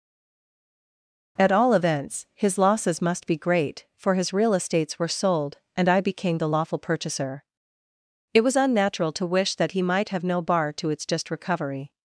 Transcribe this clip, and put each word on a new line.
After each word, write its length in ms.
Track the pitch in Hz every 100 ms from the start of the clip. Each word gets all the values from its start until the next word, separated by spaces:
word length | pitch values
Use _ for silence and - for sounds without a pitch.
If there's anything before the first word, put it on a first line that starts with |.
| _ _ _ _ _ _ _ _ _ _ _ _ _ -
At 140 | 190
all 220 | 196 247
events, 500 | 196 170 147 - - -
his 240 | _ 208 185
losses 440 | 190 220 190 165
must 260 | 170 175 -
be 100 | 165
great, 480 | 175 175 139 - _ _
for 180 | 196
his 180 | 190 180
real 200 | 190 226
estates 460 | 190 - 170 156 -
were 100 | 165
sold, 480 | - 196 165 143 - _
and 140 | - 180
I 100 | 185
became 380 | 190 - 185 165
the 100 | 160
lawful 320 | 156 160 156
purchaser. 640 | - 165 165 - 135 139 _ _ _ _ _ _ _ _ _
It 80 | 226
was 140 | 240 262
unnatural 560 | 269 226 196 - 160
to 140 | - 175
wish 280 | 185 196
that 160 | - 165
he 120 | 185
might 280 | 180 185 214
have 140 | 185
no 180 | 180 180
bar 300 | 165 170 151
to 180 | 151 156
its 160 | 151 -
just 240 | 160 -
recovery." 640 | 160 - 170 143 135 139 _ _